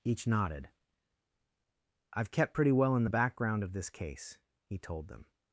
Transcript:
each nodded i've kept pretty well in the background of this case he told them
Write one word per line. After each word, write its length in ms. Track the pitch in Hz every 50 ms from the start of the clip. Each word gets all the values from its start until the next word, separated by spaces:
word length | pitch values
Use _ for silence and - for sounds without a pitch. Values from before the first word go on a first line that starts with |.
| _
each 220 | 120 117 - -
nodded 440 | 120 113 107 101 85 78 71 69 - _ _ _ _ _ _ _ _ _ _ _ _ _ _ _ _ _ _ _ _ _ _ _ _ _ _ _ _ -
i've 180 | 107 117 -
kept 240 | - 160 151 -
pretty 200 | _ - 151 143
well 220 | 135 127 135 131 131
in 100 | 123
the 60 | 117
background 580 | 110 110 113 120 123 - - 123 110 107 104 101
of 80 | 92
this 180 | 92 98 90 -
case 500 | - - 90 76 69 - - - - _ _ _ _ _ _ _
he 100 | 101 92
told 300 | - - 85 80 78 -
them 180 | 58 57 - _ _ _ _ _